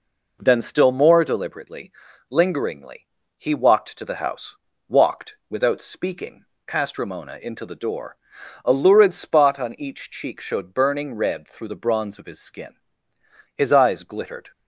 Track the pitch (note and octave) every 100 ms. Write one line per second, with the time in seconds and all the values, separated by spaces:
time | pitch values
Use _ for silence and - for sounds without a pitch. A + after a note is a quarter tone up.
0 | _ _ _ _ A2+ A#2+ A2 - C3+ C3
1 | D3+ E3+ D3 A2 F2 - - D#2 - _
2 | - - _ C3+ F3+ D#3 G#2+ D2 C2+ -
3 | _ _ _ _ D3+ C#3+ A#2+ G#2+ - -
4 | G#2 F2+ C#2 - - - _ _ _ C3+
5 | F#2 - - - _ G#2 B2 G#2+ - -
6 | F#3 F#3 C#2+ G#1+ _ _ - D#3+ C#3 -
7 | A2 F2+ C#2+ D2 A#2 A2 G2+ E2 A2+ E2+
8 | A1+ - _ - - - - C3+ E3+ G#3
9 | G3+ - - D#3 C#3+ C#3 A#2+ A2+ C#3 C#3
10 | - - C#3 G2+ - A2 F#2 B2+ C3+ C#3+
11 | D3 A2 G#2 D#2+ D2+ - A2 F#2+ A#2 A2
12 | G#2 F#2+ F2 D#2 - - D#2+ _ _ _
13 | _ _ _ _ _ - C3 C#3 B2 F2+
14 | F2+ G#2+ F2+ C#2+ - _